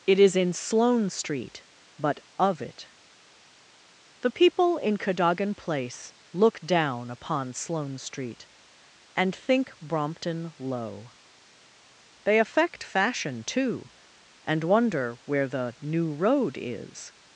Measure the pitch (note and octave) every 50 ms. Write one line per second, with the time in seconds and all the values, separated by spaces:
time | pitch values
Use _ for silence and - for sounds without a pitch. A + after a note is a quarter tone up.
0 | _ - F#3+ F#3+ G3+ G3 F#3 F#3+ F#3 F3+ E3+ - - - A3+ A3 A#3 B3 B3 A#3
1 | G#3+ F#3 - - - - D3+ C3 G#2+ - - - - - - - - - - -
2 | C#3+ D3 C3+ - - - - - F3+ G3 F3+ C#3+ A#2+ - - - - - - -
3 | - _ - - - - - - - - _ _ _ - _ _ - - - -
4 | _ - - - - B3 - - F4+ F4 - - F4+ F4 E4+ - - G#3+ G#3+ F#3+
5 | - G#3 F#3 F3+ F3+ E3+ F3 F3 G3+ G3+ G3+ - - - D#3 C#3 B2 B2 - -
6 | - - - _ _ _ - F3 G#3+ A3+ - - - C#3+ C#3 D#3+ D#3 C#3+ B2+ A#2+
7 | A#2+ A#2+ B2 - - - E3 C#3 C3 B2+ A#2+ - - - E3+ D#3 D3 C#3 C3+ B2+
8 | - - - - C3 A#2+ A2+ - - - _ - - - - - - - _ _
9 | - _ _ - F#3 F#3+ F3+ - - - C4 C4 C4 - - - D#3+ D3 E3 D#3
10 | D3 D3 E3 - - F3 E3 E3 E3 E3 D#3 - C3 C3 B2+ A#2+ A2+ G#2+ G2+ G2+
11 | A2+ B2 - _ _ - _ - _ _ _ _ - _ _ _ _ - _ _
12 | - - _ _ - G3 G#3+ A3 A3 - - D#4 E4 E4+ - - - - - G3
13 | G3 A#3 B3+ - - D#3 B2+ A#2 A2+ - - B3+ C4+ B3 F3 A2 - - - -
14 | _ _ _ _ _ _ _ _ - - D#3 D#3+ D#3 E3 G3 A3+ A#3+ A3+ F3+ C#3+
15 | B2+ A#2 A#2+ - - - C#3+ C#3 C#3 C3 C#3 C3+ B2 A#2+ A#2 _ C#3+ D3 D#3+ E3
16 | E3+ D#3+ D3 C#3+ F3+ A3 C#4 D4 A#3+ D3+ B2 - - B2 A#2 - - - - -
17 | - - - _ _ - -